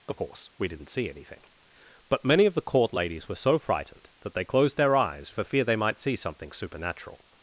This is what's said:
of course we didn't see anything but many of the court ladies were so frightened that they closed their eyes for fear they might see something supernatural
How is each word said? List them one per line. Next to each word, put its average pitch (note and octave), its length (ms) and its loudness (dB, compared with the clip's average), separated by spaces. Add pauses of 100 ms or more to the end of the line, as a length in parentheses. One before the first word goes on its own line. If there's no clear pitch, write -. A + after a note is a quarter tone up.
of - 100 -6
course - 340 -10 (100)
we G2 100 -2
didn't D2+ 200 -12
see A#2 200 -4
anything - 320 -16 (680)
but - 160 0
many E3 200 6
of F#3 100 2
the D#3+ 60 2
court A#2+ 320 2
ladies E2+ 360 -4
were F#2+ 60 -4
so D3 240 2
frightened - 500 -4 (120)
that G2+ 120 -10
they F#2 120 -2
closed C#3 320 2
their C#3 200 4
eyes D2 320 -2
for - 140 -6
fear C3+ 220 0
they A2+ 120 2
might G#2+ 220 0
see B2+ 180 -2
something D#2 360 -8
supernatural - 720 -10 (180)